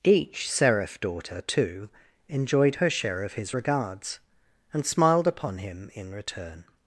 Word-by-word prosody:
Each 190 -2 +3
seraph 115 -9 +3
daughter, 85 -2 -6
too, 95 +5 -2 0.4
enjoyed 140 0 +3
her 175 +4 +2
share 95 - -2
of 100 - -7
his 110 0 -5
regards, 125 -7 -3 0.5
and 150 -2 -2
smiled 165 +2 +5
upon 105 - -2
him 95 0 -12
in 95 -2 -12
return. 85 -4 -10
105 Hz, 140 wpm, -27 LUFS, 95-145 Hz, 0.5 s, smiled